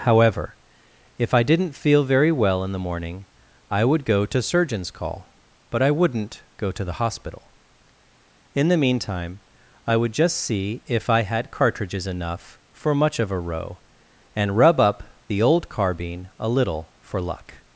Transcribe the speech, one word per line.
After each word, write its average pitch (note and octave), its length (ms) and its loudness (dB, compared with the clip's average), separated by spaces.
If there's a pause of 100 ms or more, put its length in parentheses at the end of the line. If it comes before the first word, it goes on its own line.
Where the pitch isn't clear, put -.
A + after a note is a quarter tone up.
However, A2+ 520 2 (640)
if A#2 120 0
I A#2+ 120 4
didn't D#3 320 0
feel D3 280 4
very C3+ 280 4
well G2 320 2
in F#2+ 80 -4
the F#2 140 -4
morning, F2 400 -6 (440)
I G#2 160 0
would C#3+ 180 2
go G#2 220 2
to B2 160 -2
surgeon's A#2+ 480 -2
call, E2+ 420 -10 (380)
but A#2+ 140 0
I C#3+ 80 4
wouldn't C3 500 -2 (160)
go G2 140 -4
to G2 120 -6
the F2 140 -6
hospital. - 460 -6 (1120)
In D3 140 2
the F3 120 4
meantime, G2+ 600 -2 (440)
I A#2 120 2
would A#2 140 0
just D#3+ 320 0
see G#2 440 -4
if A#2 200 -2
I A#2 140 2
had A2+ 300 -4
cartridges G2 560 -2
enough F2 520 -8 (120)
for - 240 -4
much D3 240 0
of G#2 100 -2
a F#2+ 100 -2
row, E2+ 380 -6 (580)
and G2+ 220 0
rub D3 220 6
up G#2 240 2 (240)
the G2+ 160 0
old D#3+ 240 2
carbine F2+ 640 -4 (100)
a A2+ 80 -6
little, G#2+ 440 -2 (100)
for - 180 -6
luck. - 360 -8 (200)